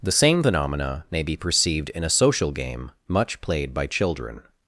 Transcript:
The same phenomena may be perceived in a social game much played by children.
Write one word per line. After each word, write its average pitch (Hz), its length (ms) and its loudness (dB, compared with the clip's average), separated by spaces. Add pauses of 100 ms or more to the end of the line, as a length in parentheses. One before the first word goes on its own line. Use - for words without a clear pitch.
The 98 80 0
same 160 300 4
phenomena 71 720 0
may 80 120 0
be 78 120 -2
perceived 80 540 0
in 82 160 -6
a 80 40 -2
social 127 440 2
game 64 400 -8 (160)
much 98 320 0
played 71 340 -2
by 71 140 -2
children. 65 520 -2 (280)